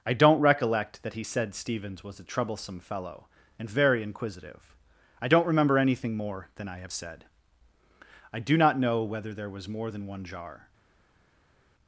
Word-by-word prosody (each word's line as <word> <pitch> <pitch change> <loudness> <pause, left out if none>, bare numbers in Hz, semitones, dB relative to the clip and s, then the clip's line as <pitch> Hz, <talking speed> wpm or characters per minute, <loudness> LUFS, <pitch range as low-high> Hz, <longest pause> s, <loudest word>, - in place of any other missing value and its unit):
I 120 - +1
don't 150 +4 +8
recollect 115 -8 +2
that 110 - -7
he 110 0 -7
said 110 -2 -3
Stevens 100 -6 -7
was 100 -1 -14
a - - -16
troublesome 105 -3 -5
fellow, 90 -1 -10 0.3
and 115 0 -9
very 130 -1 +4
inquisitive. 105 -3 -10 0.6
I - - -2
don't 170 +2 +6
remember 150 -4 +4
anything 125 -4 +1
more 100 -4 -7
than 105 -2 -9
I 90 0 -12
have 90 -2 -12
said. 85 -1 -9 1.1
I 110 - -7
do 140 +7 +3
not 155 -4 +6
know 115 -3 +1
whether 110 0 -7
there 105 0 -9
was 100 -1 -12
more 110 +2 -6
than 105 -2 -9
one 100 -1 -11
jar. 85 -1 -13
110 Hz, 170 wpm, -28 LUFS, 100-125 Hz, 1.1 s, don't